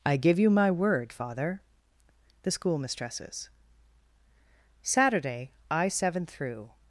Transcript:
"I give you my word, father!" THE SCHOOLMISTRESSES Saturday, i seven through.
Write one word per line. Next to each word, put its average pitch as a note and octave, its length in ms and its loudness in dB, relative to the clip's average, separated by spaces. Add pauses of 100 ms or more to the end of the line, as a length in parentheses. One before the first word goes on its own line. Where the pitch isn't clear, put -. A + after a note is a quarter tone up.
"I C#3+ 120 2
give E3+ 220 4
you G#3+ 100 6
my G3+ 220 4
word, E3+ 420 -2
father!" C3 480 -6 (800)
THE F#3 80 -2
SCHOOLMISTRESSES - 1000 -6 (1300)
Saturday, C#3 720 0 (180)
i E3 180 0
seven F3+ 380 -2
through. A#2 460 -10 (200)